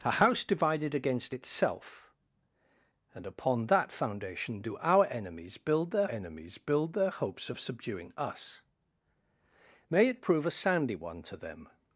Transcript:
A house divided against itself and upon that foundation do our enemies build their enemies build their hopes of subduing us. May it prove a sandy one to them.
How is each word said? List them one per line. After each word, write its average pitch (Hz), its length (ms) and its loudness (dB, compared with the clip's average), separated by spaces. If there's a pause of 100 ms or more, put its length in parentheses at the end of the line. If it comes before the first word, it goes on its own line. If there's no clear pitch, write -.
A 123 80 2
house 226 320 6
divided 156 520 2
against 131 400 0
itself - 720 -2 (1080)
and 92 140 -12
upon 117 400 0
that 190 240 4
foundation 101 720 -4
do 113 160 -6
our 180 300 6
enemies 90 500 -8
build 160 340 0
their 202 160 2
enemies 87 520 -8
build 151 360 -2
their 190 160 0
hopes - 400 -6
of 117 80 -6
subduing 113 600 -8
us. - 420 -8 (1300)
May 214 200 8
it 247 120 -4
prove 160 240 4
a 170 60 2
sandy 156 440 2
one 82 280 -8
to - 140 -12
them. 80 320 -12 (260)